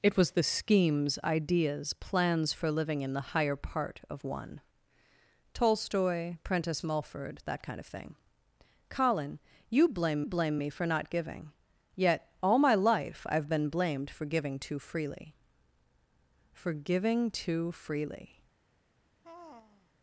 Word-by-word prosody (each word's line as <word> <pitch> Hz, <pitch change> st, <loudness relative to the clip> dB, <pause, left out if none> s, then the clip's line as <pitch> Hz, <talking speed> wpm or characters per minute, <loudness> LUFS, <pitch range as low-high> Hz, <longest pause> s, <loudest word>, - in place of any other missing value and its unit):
It 205 Hz, -1 st, +5 dB
was 180 Hz, -3 st, +6 dB
the 175 Hz, -2 st, +2 dB
schemes, 150 Hz, -, +3 dB
ideas, 160 Hz, -2 st, +1 dB
plans 170 Hz, -5 st, +1 dB
for 160 Hz, -2 st, -1 dB
living 155 Hz, -2 st, -1 dB
in 135 Hz, 0 st, -3 dB
the 140 Hz, 0 st, -5 dB
higher 150 Hz, -3 st, +2 dB
part 140 Hz, -, -6 dB
of -, -, -10 dB
one. -, -, -8 dB, 0.9 s
Tolstoy, 190 Hz, -7 st, +1 dB
Prentice 170 Hz, -4 st, -1 dB
Mulford 155 Hz, -2 st, -5 dB
that -, -, -5 dB
kind -, -, -8 dB
of -, -, -13 dB
thing... -, -, -12 dB, 0.7 s
Colin, 230 Hz, -, +1 dB, 0.3 s
you 290 Hz, +9 st, +7 dB
blame 165 Hz, -, -1 dB
blame 160 Hz, -2 st, 0 dB
me 145 Hz, 0 st, -2 dB
for 170 Hz, +5 st, -4 dB
not 160 Hz, -2 st, 0 dB
GIVING; 165 Hz, -2 st, -5 dB, 0.5 s
yet, 170 Hz, -3 st, +3 dB, 0.2 s
all 220 Hz, +7 st, +6 dB
my 275 Hz, -6 st, +7 dB
life, 220 Hz, +2 st, +2 dB
I've 155 Hz, 0 st, 0 dB
been 150 Hz, -2 st, +1 dB
blamed 155 Hz, -5 st, -1 dB
for 155 Hz, -, -8 dB
giving 145 Hz, -3 st, -2 dB
too 145 Hz, +2 st, -6 dB
freely.' 155 Hz, +1 st, -7 dB, 1.2 s
'For 175 Hz, -, -5 dB
giving 215 Hz, +10 st, +1 dB
too 170 Hz, -1 st, -2 dB
freely!' 150 Hz, -2 st, -7 dB
165 Hz, 130 wpm, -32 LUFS, 150-185 Hz, 1.2 s, you